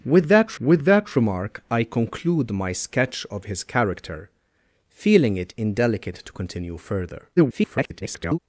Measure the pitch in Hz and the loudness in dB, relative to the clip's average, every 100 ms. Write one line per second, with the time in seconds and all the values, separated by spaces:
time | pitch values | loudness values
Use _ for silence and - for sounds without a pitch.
0 | 123 170 151 208 220 - 127 170 143 202 | 4 4 6 4 4 -2 2 2 4 2
1 | 208 135 110 92 101 - _ 120 117 120 | 2 0 0 0 -6 -10 _ -2 0 -2
2 | 117 - 170 170 117 98 95 90 - - | -2 -4 -2 -2 -2 -2 -4 -6 -4 -2
3 | 127 - - 104 101 95 - 123 107 87 | -2 -4 -10 -12 -8 -10 -4 -2 0 -4
4 | - 78 85 _ _ _ _ _ _ _ | -10 -14 -16 _ _ _ _ _ _ _
5 | 208 208 123 95 90 - 107 104 120 107 | 4 6 6 0 -6 -4 -2 0 0 0
6 | - 90 - - 92 87 87 82 - 101 | -6 -12 -18 -10 -8 -8 -8 -10 -6 -6
7 | 90 - - - 139 - 208 - - - | -6 -12 -2 2 2 2 -2 -2 -6 -8
8 | 95 - - 170 | -10 -8 -4 -4